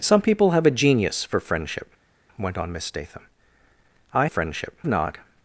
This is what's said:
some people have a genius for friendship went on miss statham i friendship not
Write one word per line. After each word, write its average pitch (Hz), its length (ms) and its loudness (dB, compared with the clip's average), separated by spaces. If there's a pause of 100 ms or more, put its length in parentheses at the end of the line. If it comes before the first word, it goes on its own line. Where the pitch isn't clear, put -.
some 208 200 4
people 208 260 4
have 165 160 2
a 151 60 8
genius 127 520 2
for - 160 -2
friendship - 480 -6 (500)
went 92 200 -6
on 85 120 -6
miss 85 140 -10
statham - 380 -12 (920)
i 131 120 2
friendship - 480 -6 (120)
not 85 300 -2 (300)